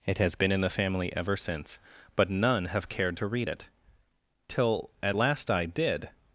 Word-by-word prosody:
It - - 0
has - - +3
been 95 0 +3
in 95 0 +2
the 95 - +2
family 95 -2 -1
ever 100 +3 -1
since, 80 -6 -5 0.4
but - - +4
none 105 +1 +3
have 90 0 -3
cared 90 -3 -1
to 105 - -2
read 120 +2 -2
it, - - -7 0.8
till 115 -4 +1
at 100 0 +1
last 130 +7 +2
I 90 -2 +2
did. 85 - -1
95 Hz, 190 wpm, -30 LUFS, 90-110 Hz, 0.8 s, but